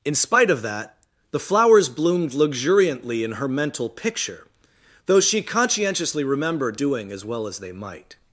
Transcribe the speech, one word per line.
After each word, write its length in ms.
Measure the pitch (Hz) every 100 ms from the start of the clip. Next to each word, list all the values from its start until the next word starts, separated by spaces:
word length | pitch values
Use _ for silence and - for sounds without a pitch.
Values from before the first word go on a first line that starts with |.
In 120 | 147
spite 340 | 147 - 233 226
of 120 | 135
that, 340 | 107 104 110 _ _ _ _
the 80 | 147
flowers 500 | - 202 226 214 156
bloomed 440 | 123 165 180 160
luxuriantly 880 | 135 151 127 139 196 185 127 120 117
in 100 | 113
her 140 | 110 139
mental 420 | 135 147 - 117
picture, 580 | - 226 220 - 90 - _ _ _ _ _
though 140 | - 190
she 220 | 185 214
conscientiously 840 | - 214 240 208 196 185 160 151
remembered 560 | 139 139 160 165 127 107
doing 360 | 143 127 101
as 120 | 98
well 220 | 104 117 107
as 120 | 95
they 140 | 92
might. 440 | 92 101 87 _ - _